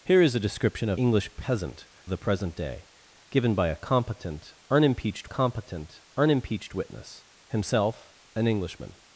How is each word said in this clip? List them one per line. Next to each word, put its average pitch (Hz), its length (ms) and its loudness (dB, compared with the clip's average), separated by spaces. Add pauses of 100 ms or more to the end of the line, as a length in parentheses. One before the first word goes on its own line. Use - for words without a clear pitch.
Here 180 200 6
is 143 100 4
a 120 60 2
description 107 500 0
of 92 100 0
English 120 400 2
peasant 92 520 -4 (200)
the 92 80 -2
present 95 400 -2
day, 71 320 -8 (400)
given 117 260 2
by 90 120 2
a 78 100 -2
competent 101 760 -4 (160)
unimpeached 131 600 2
competent 110 760 -6 (160)
unimpeached 135 600 0
witness, - 500 -10 (240)
himself 110 640 -2 (220)
an 113 120 2
Englishman. 92 500 -2 (180)